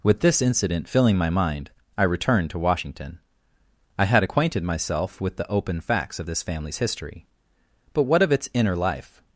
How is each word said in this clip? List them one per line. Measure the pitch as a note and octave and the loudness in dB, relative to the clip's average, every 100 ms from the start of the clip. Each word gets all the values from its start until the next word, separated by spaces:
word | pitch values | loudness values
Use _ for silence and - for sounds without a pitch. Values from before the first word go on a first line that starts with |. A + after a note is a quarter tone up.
With | G#2 G#2 | 2 4
this | F3 - | 2 2
incident | B2+ B2 F#2 E2+ - | 0 0 0 -2 0
filling | C3 B2 F#2+ | 4 4 4
my | E2 | 2
mind, | F2+ E2+ D2 D2 _ _ - | 2 0 -2 -10 _ _ -2
I | |
returned | F#2+ F2 - A2+ D#2+ | 0 0 2 0 0
to | F2 | -2
Washington. | F2 F2 C#2+ - C#2+ E2 _ _ _ _ _ _ _ - | 0 0 -4 -12 -14 -14 _ _ _ _ _ _ _ -2
I | |
had | G2 A#2 | 4 4
acquainted | F#2+ - E3 G2+ | 4 0 0 -2
myself | E2+ E2+ - D#2 F#2 - | -2 -4 -2 -4 -4 -4
with | F#2+ | -6
the | - - | -4 -4
open | G#2 F#2+ E2+ | -2 -2 -6
facts | - A2 C#2+ - | -2 -4 -4 -10
of | E2 | -8
this | E2 | -6
family's | - D#2+ D2+ - | -6 -6 -6 -4
history; | A#2+ - D2+ - _ _ _ _ _ _ _ | -4 -4 -10 -14 _ _ _ _ _ _ _
but | D3 | -2
what | C3 E3 | 2 2
of | F#3 | 2
its | C#3 - | 2 0
inner | A#2+ G#2+ F2+ | 0 0 2
life? | F2+ C#2 - _ _ | -2 -4 -12 _ _